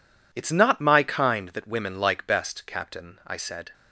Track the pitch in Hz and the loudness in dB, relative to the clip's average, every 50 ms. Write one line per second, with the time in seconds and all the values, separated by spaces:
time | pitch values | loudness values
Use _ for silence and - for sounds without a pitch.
0 | _ _ _ _ _ _ _ 110 - - 160 175 214 254 - - 151 147 147 147 | _ _ _ _ _ _ _ -10 -6 -2 4 4 4 4 4 2 4 6 6 6
1 | 143 - - - 139 127 117 107 95 90 - 107 - 107 110 117 104 98 92 95 | 6 2 -2 0 2 2 2 0 -4 -8 -10 -12 -8 -6 -6 -4 -4 -4 -4 0
2 | 98 98 92 - - - 104 95 - - - - - - - 90 82 _ - 85 | 0 0 0 0 0 0 0 0 0 -4 -12 -14 -14 -8 -8 -8 -8 _ -12 -14
3 | 87 87 90 - _ 95 95 90 - - 90 85 82 - - _ _ _ | -14 -14 -20 -20 _ -12 -10 -10 -8 -10 -10 -10 -12 -14 -20 _ _ _